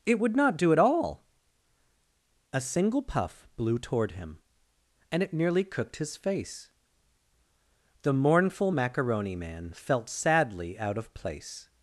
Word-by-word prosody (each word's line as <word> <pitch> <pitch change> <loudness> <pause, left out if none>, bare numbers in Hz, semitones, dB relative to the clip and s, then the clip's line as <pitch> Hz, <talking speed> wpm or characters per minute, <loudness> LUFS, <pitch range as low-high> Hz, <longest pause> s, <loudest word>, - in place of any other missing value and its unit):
it 230 +2 +4
would 240 0 +1
not 280 -2 +4
do 175 -2 +4
at 160 - +6
all! 315 - +3 1.3
A 135 - 0
single 185 - +1
puff 280 - -5
blew 115 0 0
toward 115 -4 -2
him, 80 -4 -13 0.7
and 165 +4 +1
it 195 - -7
nearly 175 +3 +2
cooked 195 - -7
his 150 -1 -6
face! 195 +1 -5 1.3
The 145 - +2
mournful 175 +8 +4
Macaroni 125 - -1
Man 85 -1 -10
felt 125 - -2
sadly 110 - +1
out 105 -1 -3
of 115 0 -8
place. - - -10
140 Hz, 135 wpm, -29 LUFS, 110-185 Hz, 1.3 s, at